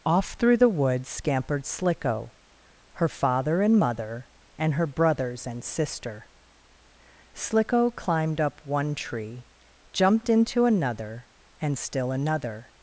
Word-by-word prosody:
Off 175 +4 +2
through 240 0 +6
the 245 +1 +7
woods 130 - 0
scampered 140 0 -2
Slicko, 175 +4 -2 0.6
her 165 - 0
father 150 +9 +1
and 220 +2 +6
mother 115 - -1 0.3
and 155 +1 +1
her 165 +3 0
brothers 130 -5 0
and 120 -1 -8
sister. 120 -8 -5 1.1
Slicko 240 +2 +2
climbed 160 -7 -1
up 145 -1 -2
one 145 +1 -1
tree, 120 -1 -8 0.5
jumped 200 +4 +4
into 230 +1 +4
another, 120 - -1 0.3
and 145 -3 -1
still 130 0 -3
another. 130 -5 -3
145 Hz, 120 wpm, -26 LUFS, 125-185 Hz, 1.1 s, the